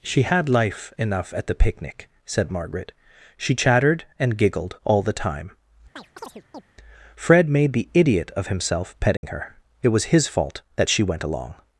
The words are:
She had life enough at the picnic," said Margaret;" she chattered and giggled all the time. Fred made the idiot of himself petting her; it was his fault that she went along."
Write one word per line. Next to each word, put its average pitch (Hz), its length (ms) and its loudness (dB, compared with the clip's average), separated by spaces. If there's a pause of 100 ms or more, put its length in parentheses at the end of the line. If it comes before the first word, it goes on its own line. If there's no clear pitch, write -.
She - 200 0
had 175 260 0
life 117 480 0
enough 101 360 -4
at 87 140 -6
the - 80 -4
picnic," - 540 0 (160)
said 87 240 -2
Margaret;" 87 420 -8 (460)
she - 180 -2
chattered 139 500 2 (140)
and 120 180 0
giggled 92 460 0
all 104 200 2
the 87 100 -2
time. 80 380 -6 (1600)
Fred 170 320 4
made 143 260 2
the 117 200 -2
idiot 123 420 4
of 95 120 -2
himself 90 520 -4
petting - 280 0
her; - 280 -12 (280)
it 127 60 4
was 110 160 2
his 160 220 4
fault - 340 -4 (160)
that - 120 0
she - 140 0
went 85 220 -2
along." 65 320 -8 (240)